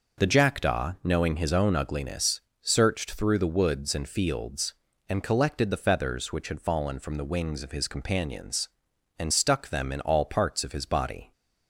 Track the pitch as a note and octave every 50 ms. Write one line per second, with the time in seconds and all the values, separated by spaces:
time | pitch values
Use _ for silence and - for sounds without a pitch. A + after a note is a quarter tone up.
0 | _ _ _ - G2 F#2 G#2+ C#3 C#3+ C3+ - - - D2 A#1 A#1+ B1 D#2 F2+ -
1 | - F2+ F2 E2+ E2+ E2 D#2 D#2 E2+ C#2+ D#2+ F2+ G2+ G#2 F#2 D2 C#2 - D2 C#2+
2 | C#2 B1+ - - - - - - _ _ _ _ _ - - - A2+ A2 A2 -
3 | - - - - G#2 G#2+ G#2+ G2 F#2+ E2 D#2+ F#2+ F#2+ E2 C#2+ C#2 C#2 C#2+ - D#2
4 | C#2 - - G#2+ F#2+ E2 C#2 A#1 A1+ A#1 C#2+ - - - - _ _ _ _ _
5 | _ - F#2+ G2 - - A2+ A#2 C#3+ D3+ - - A#2 G2+ F#2+ - - G#2 F#2+ E2
6 | C#2+ C2 B1 B1+ - - - D#2+ - - D#2 D2 - - E2 D#2 D2 C#2+ C2+ C2+
7 | - D2 D2+ D2 C#2+ C#2 F2 F2 E2 D#2+ D2+ C#2 D2 C#2 - D2 C#2 - - C#2+
8 | - - G2 F#2 E2+ C#2+ A#1+ G1+ - G2 - - - - _ _ _ _ _ _
9 | _ _ _ - E2 D#2 - - - - C#3 - - - - C#2+ C2+ C2 C2+ C#2+
10 | - - D#2+ D2+ D2 - - G#2+ G2+ D#2 - - - D#2+ - D2 - - E2 D2
11 | B1+ A#1 G1+ G1+ - _ _ _ _ _ _ _ _